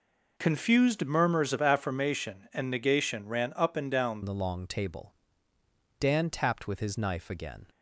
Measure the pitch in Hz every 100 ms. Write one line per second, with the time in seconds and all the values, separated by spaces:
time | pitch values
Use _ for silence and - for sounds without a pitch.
0 | _ _ _ _ 170 151 - 233 247 214
1 | 139 156 175 165 139 127 147 139 - 131
2 | 143 143 - 95 - 143 131 127 131 143
3 | - 113 101 120 123 - 165 156 139 131
4 | 123 110 101 98 92 90 90 - 98 -
5 | - _ _ _ _ _ _ _ _ _
6 | 139 151 165 - 127 113 - 98 107 101
7 | 104 85 - 87 78 55 - _